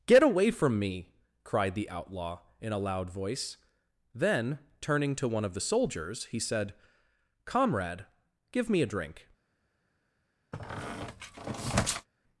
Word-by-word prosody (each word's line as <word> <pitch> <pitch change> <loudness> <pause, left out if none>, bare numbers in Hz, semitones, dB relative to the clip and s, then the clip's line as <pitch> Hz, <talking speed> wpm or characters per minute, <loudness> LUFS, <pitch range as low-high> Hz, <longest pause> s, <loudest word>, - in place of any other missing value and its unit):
"Get 250 +5 +12
away 220 -7 +7
from 150 - +3
me!" 90 -2 -4 0.3
cried 95 -2 +1
the 105 - -3
outlaw, 85 -1 -8 0.2
in 110 -1 -4
a 100 - -1
loud 95 -2 -3
voice. 95 +1 -4 0.6
Then, 125 +6 +2 0.2
turning 145 -2 +2
to 135 -1 0
one 110 -3 0
of 100 - -4
the - - -5
soldiers, - - 0
he 115 - -5
said: 105 -3 -1 0.7
"Comrade, 260 +2 +1 0.4
give 245 -2 0
me 195 -8 +4
a 145 - +3
drink." 100 -2 -6
110 Hz, 120 wpm, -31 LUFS, 95-150 Hz, 0.7 s, Get